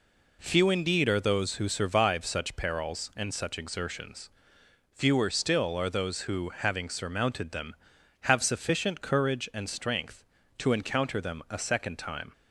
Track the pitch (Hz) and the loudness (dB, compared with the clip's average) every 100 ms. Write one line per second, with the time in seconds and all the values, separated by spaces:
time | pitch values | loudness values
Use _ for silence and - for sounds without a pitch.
0 | _ _ _ _ - 170 190 185 160 180 | _ _ _ _ 2 6 6 4 2 4
1 | 127 104 104 101 95 - 101 - 98 107 | 6 4 4 2 0 -2 -2 0 2 4
2 | 110 87 - 90 - - 87 82 78 82 | 4 2 -2 -2 -4 -4 -2 -2 -4 -6
3 | - - 101 - 92 - 80 - 87 - | -8 -6 -6 -4 -6 -6 -8 -6 -6 -6
4 | 76 - - _ _ _ _ _ _ - | -12 -14 -20 _ _ _ _ _ _ 0
5 | 135 135 104 - - 165 92 87 92 98 | 4 4 4 0 0 2 2 0 0 0
6 | 92 87 - 95 87 - 107 92 87 - | -2 -4 -4 -2 -4 -2 -2 -2 -6 -6
7 | 87 92 127 - 82 82 76 - - _ | -6 0 -2 -2 -6 -6 -8 -14 -20 _
8 | _ _ - 127 - 135 - 165 208 170 | _ _ 2 4 4 -2 0 0 0 -4
9 | - 139 135 127 - 107 98 - 120 110 | 0 2 2 -2 -4 -6 -6 -4 -2 -2
10 | - - _ _ _ - 131 113 - 131 | -4 -16 _ _ _ -2 2 2 2 0
11 | 135 110 90 80 - 104 - 117 - - | 2 -2 -2 -6 -8 -8 -2 -2 -2 -8
12 | - 78 82 - _ | -8 -8 -10 -16 _